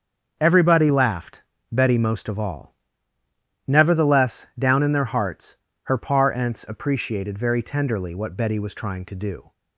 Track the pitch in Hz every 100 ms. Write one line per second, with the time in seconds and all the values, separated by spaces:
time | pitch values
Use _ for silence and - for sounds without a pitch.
0 | _ _ _ _ 160 180 165 165 151 139
1 | 123 90 - - _ _ _ 117 131 120
2 | 113 113 - 101 104 73 - _ _ _
3 | _ _ _ _ _ _ - 143 156 160
4 | 147 139 127 - - - 131 135 147 147
5 | 127 123 98 82 - - _ _ - 131
6 | - 139 135 123 123 113 - 107 - 117
7 | - 107 95 101 120 120 117 143 139 107
8 | 90 87 104 95 113 107 101 - 107 92
9 | 90 92 101 76 - _ _